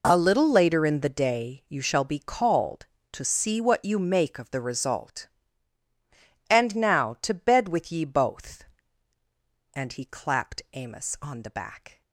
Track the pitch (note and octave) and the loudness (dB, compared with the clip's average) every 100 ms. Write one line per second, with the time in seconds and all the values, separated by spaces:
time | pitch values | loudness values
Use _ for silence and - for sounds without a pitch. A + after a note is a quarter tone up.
0 | - F3 F3 G#3+ D#4 A3+ F3 D#3+ D#3 D3+ | 4 4 4 4 4 6 4 4 2 0
1 | C#3 C3 C3 A#2+ A#2 C3+ _ C#3 - D3 | -2 0 -2 -2 -6 -14 _ -8 -2 -2
2 | C3+ D3 - - A#3+ D#3 D#2 - - _ | -2 -6 -8 -2 2 2 0 -8 -20 _
3 | _ - - - A3 A3 A#3 A#3 G3 G#3 | _ -8 -4 -2 -2 -2 0 0 0 -2
4 | F3+ F#3+ D3+ - A#2+ C3 B2 B2 C3+ G#2+ | 0 2 0 -4 -8 -6 -4 -4 -2 -4
5 | - - - _ _ _ _ _ _ _ | -6 -20 -20 _ _ _ _ _ _ _
6 | _ _ _ _ _ A3+ A#3+ G#3+ A3 E3 | _ _ _ _ _ 4 4 0 2 2
7 | A#2 A#2 - F#3 - B3+ G3 E3 - E3+ | 0 -4 -6 -2 4 4 4 -4 -2 -6
8 | D3+ C#3 B2 - - - - _ _ _ | 0 2 2 -2 -20 -20 -20 _ _ _
9 | _ _ _ _ _ _ _ C#3 B2+ - | _ _ _ _ _ _ _ -10 -10 -10
10 | C3 - - C3 - - - C3+ B2 A2 | -14 -10 -2 -2 -2 -14 -12 -12 -12 -10
11 | - - D3 B2 G#2+ - - - - _ | -10 -8 -10 -10 -10 -10 -10 -14 -20 _
12 | _ | _